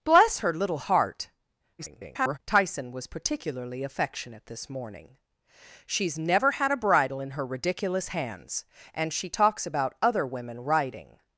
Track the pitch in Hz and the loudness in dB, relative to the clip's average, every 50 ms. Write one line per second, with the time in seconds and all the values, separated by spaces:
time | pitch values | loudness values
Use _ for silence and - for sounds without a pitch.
0 | _ 311 320 349 415 440 - - - 175 160 160 196 196 170 - - - 190 165 | _ 8 10 10 10 8 4 0 0 -2 0 0 -2 -2 -2 -4 0 4 4 4
1 | 113 95 - - - _ _ _ _ _ _ _ _ _ _ - 156 - 147 - | 4 2 -2 -10 -14 _ _ _ _ _ _ _ _ _ _ -16 -16 -16 -14 -16
2 | - - - - 262 262 156 - _ - 214 202 196 170 - - 127 123 123 131 | -16 -12 -4 -2 -2 -2 -2 -6 _ 4 4 4 4 4 -4 -8 -8 -8 -10 -10
3 | - - - 170 _ - 302 294 - 160 127 127 123 123 123 127 135 135 - - | -12 -8 -10 -6 _ -4 -6 -4 -4 -6 -6 -6 -8 -8 -6 -6 -8 -8 -2 -4
4 | 156 - - - - 123 113 107 _ - 120 - - - 135 131 123 110 101 78 | -4 -4 -4 -12 -12 -12 -14 -18 _ -14 -14 -12 -12 -10 -10 -10 -10 -10 -12 -14
5 | 80 - 131 _ _ _ _ _ _ _ _ - - - - - _ - - - | -18 -20 -20 _ _ _ _ _ _ _ _ -20 -20 -20 -20 -20 _ -8 -4 -2
6 | 202 170 131 156 160 165 175 208 - 185 185 - 285 277 285 247 220 202 180 151 | -2 -2 -2 -2 0 2 4 4 4 2 2 2 0 0 0 0 2 4 4 4
7 | 139 131 135 135 135 135 131 147 135 123 131 127 - 175 175 - - 185 180 185 | 4 2 -2 -8 -8 -8 -6 -6 -6 -4 -6 -2 -2 -2 -2 0 -2 -2 -2 -2
8 | - - - 170 139 117 101 90 62 - - - - _ _ - - - - - | -4 -4 -6 -6 -6 -6 -8 -12 -12 -8 -10 -10 -10 _ _ -20 -20 -12 -6 -4
9 | 160 160 - - - 170 - - 214 214 208 - - 170 143 147 135 127 - _ | -4 -4 -4 -6 -6 -6 0 2 2 2 2 0 -8 -4 -2 -2 -2 -2 -2 _
10 | - 240 220 202 147 127 127 123 120 120 117 120 123 139 156 156 143 131 123 101 | 0 2 2 2 -2 -2 -4 -6 -8 -8 -10 -8 -2 0 2 2 2 0 -6 -12
11 | 73 60 - _ _ _ _ | -16 -18 -20 _ _ _ _